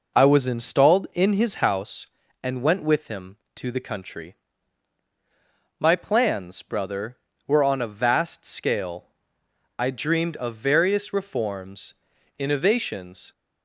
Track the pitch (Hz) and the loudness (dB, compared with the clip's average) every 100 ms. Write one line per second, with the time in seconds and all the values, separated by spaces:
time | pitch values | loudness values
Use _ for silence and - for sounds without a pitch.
0 | _ 120 139 143 127 117 - - 139 190 | _ 4 6 6 2 -4 -2 4 6 6
1 | 196 - 196 202 226 - 117 95 104 - | 0 0 2 2 0 2 2 0 -4 -12
2 | - _ _ _ 131 127 135 208 151 151 | -14 _ _ _ -6 -2 0 0 0 0
3 | - 101 92 98 _ - 127 123 - 104 | 0 -10 -10 -20 _ -8 -6 -6 -6 -8
4 | 92 85 82 _ _ _ _ _ _ _ | -8 -14 -14 _ _ _ _ _ _ _
5 | _ _ _ _ _ _ _ _ 156 175 | _ _ _ _ _ _ _ _ 2 2
6 | - 220 233 110 90 - - 107 95 98 | 2 2 2 0 -6 -12 -4 -4 -2 -4
7 | 110 - _ _ - 147 139 135 117 104 | -6 -12 _ _ 0 2 2 0 -4 0
8 | 120 131 165 - - - 143 113 92 87 | 2 2 0 -6 -6 -4 -2 -2 -4 -8
9 | _ _ _ _ _ _ _ - 127 127 | _ _ _ _ _ _ _ -4 -4 -2
10 | 151 160 165 151 123 110 131 151 180 202 | -2 0 -2 -4 -8 -4 2 2 2 0
11 | - 202 - 127 110 98 95 95 - _ | -2 -6 -4 -4 -2 -4 -10 -10 -12 _
12 | _ _ _ - 139 143 175 240 - 101 | _ _ _ -8 -4 0 2 2 -2 -8
13 | 90 90 - _ _ _ | -10 -16 -18 _ _ _